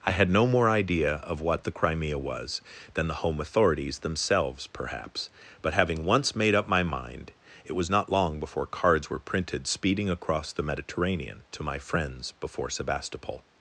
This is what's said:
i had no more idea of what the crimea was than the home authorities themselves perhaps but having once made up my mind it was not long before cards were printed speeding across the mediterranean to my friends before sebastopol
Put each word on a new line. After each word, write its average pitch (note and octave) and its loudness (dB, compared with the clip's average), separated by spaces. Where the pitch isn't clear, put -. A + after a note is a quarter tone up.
i G2 2
had F#2 4
no G#2 6
more B2 6
idea F2 2
of D#2+ -6
what D#2+ 0
the E2+ -2
crimea D#2+ 0
was B1+ -6
than E2 0
the D#2 -4
home D#2 0
authorities D2 2
themselves D#2 -2
perhaps - -10
but D#2+ 0
having E2 2
once A#2 2
made A2 4
up - 2
my F#2 2
mind B1+ -6
it D#2 -6
was E2+ 0
not G2+ 2
long F2 2
before D2 -4
cards D#2+ 4
were C#2 -4
printed D2+ -4
speeding G2 0
across D#2 -2
the - -4
mediterranean D2 -4
to - -10
my C#2+ -4
friends C2+ -4
before C#2 -8
sebastopol C#2 -6